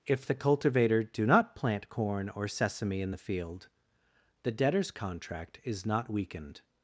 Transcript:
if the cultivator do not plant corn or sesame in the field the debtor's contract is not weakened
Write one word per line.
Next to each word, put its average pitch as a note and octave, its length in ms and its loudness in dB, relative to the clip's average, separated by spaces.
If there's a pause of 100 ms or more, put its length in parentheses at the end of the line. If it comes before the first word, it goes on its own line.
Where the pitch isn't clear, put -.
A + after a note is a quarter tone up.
if C3 180 0
the C3 100 0
cultivator B2+ 680 4
do A2 220 -2
not G#3 300 4
plant G#2 340 -2
corn G2+ 400 -2
or G2+ 180 -4
sesame G2 540 -2
in F#2+ 100 -2
the F2+ 80 -6
field F2+ 500 -6 (760)
the A#2+ 80 -2
debtor's C#3 400 0
contract F2 720 -8
is G2+ 220 -6
not A2+ 240 -2
weakened F2+ 520 -6 (220)